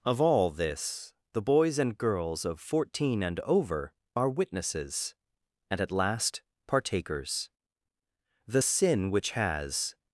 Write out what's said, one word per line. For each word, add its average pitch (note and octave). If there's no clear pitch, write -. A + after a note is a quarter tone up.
Of B2
all C3+
this D2+
the A2
boys D3
and B2
girls E2+
of E2
fourteen C#3+
and F2
over F#2
are C3
witnesses E2+
and -
at -
last F#2+
partakers. -
The B2+
sin A2+
which G2+
has D2+